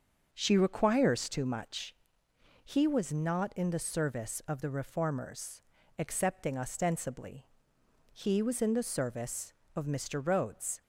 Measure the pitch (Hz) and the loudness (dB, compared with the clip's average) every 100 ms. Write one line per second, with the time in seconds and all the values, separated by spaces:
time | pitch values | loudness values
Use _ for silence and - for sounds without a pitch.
0 | _ _ _ - - 196 190 - 214 247 | _ _ _ -6 4 6 6 4 4 6
1 | 233 120 - - 127 113 - - - _ | 4 4 -2 -2 -2 -4 -6 -10 -12 _
2 | _ _ _ _ - - - 277 302 277 | _ _ _ _ -20 -20 -2 2 4 2
3 | 170 151 160 175 202 - 180 165 - 165 | 0 -2 0 0 -2 0 0 0 -2 0
4 | 151 123 113 - - 151 147 139 131 - | 0 -2 -6 -8 -6 -4 -2 -4 -4 -2
5 | 160 135 120 - - - _ _ _ - | 0 -2 -6 -10 -12 -14 _ _ _ -8
6 | 165 - 190 - 156 135 127 - 175 165 | -4 0 0 0 -4 -2 -4 0 0 0
7 | - 131 98 139 _ _ _ _ _ _ | -4 -8 -12 -14 _ _ _ _ _ _
8 | _ - 208 196 220 247 214 233 240 - | _ -4 2 2 2 2 2 2 0 -2
9 | 123 117 117 - - _ _ - 147 139 | -2 -2 -6 -6 -10 _ _ -6 -2 -2
10 | - 147 139 190 113 - - - | -2 -4 2 2 0 -4 -8 -8